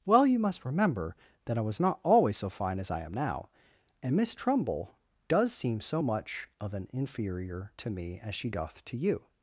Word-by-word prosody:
"Well 235 +7 +9
you 255 -3 +6
must 200 -4 0
remember 130 - +1 0.3
that 115 - -1
I - - +2
was 110 -1 -3
not 185 +1 +3
always 200 - +7
so 100 - -2
fine 95 -1 -3
as 95 - -5
I 80 -2 -2
am 80 0 -9
now, - - -3 0.5
and 130 +2 0
Miss 230 +4 +2
Trumbull 275 - 0 0.4
does 235 +2 +4
seem 115 - 0
so 155 +7 0
much 115 -9 -2
of 105 -1 -6
an 95 -2 -6
inferior 100 -8 -5
to 120 - -6
me 90 -3 -7
as 110 -3 -7
she 120 - -2
doth 95 -9 -6
to - - -7
you. - - 0
115 Hz, 205 wpm, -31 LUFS, -, 0.5 s, Well